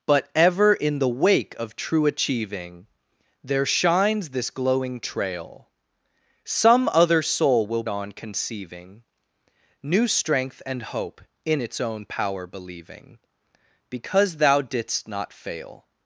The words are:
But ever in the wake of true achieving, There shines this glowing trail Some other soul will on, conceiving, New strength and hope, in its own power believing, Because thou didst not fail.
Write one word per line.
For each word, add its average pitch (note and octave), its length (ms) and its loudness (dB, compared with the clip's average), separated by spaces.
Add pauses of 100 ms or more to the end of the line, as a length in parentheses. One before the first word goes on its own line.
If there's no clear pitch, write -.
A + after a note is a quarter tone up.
But C#3+ 300 4
ever F#3 380 6
in D3 260 0
the C3 100 4
wake C#3+ 480 2
of A2+ 180 -8
true D#3 300 0
achieving, G2+ 840 -4 (560)
There C3+ 220 0
shines F#3 640 0
this B2+ 200 -4
glowing C3 500 -2
trail F2+ 680 -6 (760)
Some B3 500 4
other E3 280 6
soul B2+ 460 2
will A#2 200 -4
on, G2+ 240 -6
conceiving, G2 880 -10 (800)
New F#3+ 240 2
strength C3+ 600 -2
and C3 180 -6
hope, G#2 380 -6 (220)
in D#3 160 2
its A#2 200 -6
own A2 260 -4
power G2 400 -4
believing, F2+ 760 -14 (680)
Because F3 480 0
thou C#3+ 240 6
didst - 460 -4
not G2+ 240 -6
fail. E2 540 -10 (200)